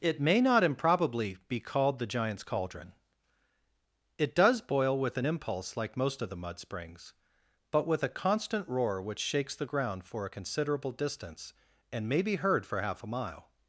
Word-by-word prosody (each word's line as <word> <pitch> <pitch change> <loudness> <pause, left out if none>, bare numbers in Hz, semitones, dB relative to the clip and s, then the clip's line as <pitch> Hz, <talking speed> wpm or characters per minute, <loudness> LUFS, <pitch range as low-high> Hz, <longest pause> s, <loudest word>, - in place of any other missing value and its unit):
It 160 -3 +1
may 170 +11 +6
not 250 -4 +7
improbably 140 - +2
be 125 - -2
called 140 +1 +1
the 120 - -3
Giants 110 -5 -2
Cauldron. 95 -1 -6 1.2
It 150 -2 0
does 215 +7 +7
boil 135 -6 +2
with 135 -1 -1
an 125 +2 0
impulse 95 - -3
like 110 0 -5
most 135 +1 0
of 115 - -3
the 95 - -9
mud 85 0 -9
springs, 85 -1 -11 0.6
but 150 0 +3
with 160 -3 +1
a 135 - +2
constant 210 - -1
roar 120 -7 0
which 105 +2 -7
shakes 140 0 0
the 150 - -4
ground 120 -9 -3
for 100 0 -6
a - - -5
considerable 140 - -2
distance, 140 - -6 0.4
and 110 -2 -4
may 150 +8 +3
be 210 -1 0
heard 195 0 +2
for 100 - -2
half 105 +2 -4
a - - -10
mile. 115 -6 -6
135 Hz, 185 wpm, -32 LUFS, 105-155 Hz, 1.2 s, not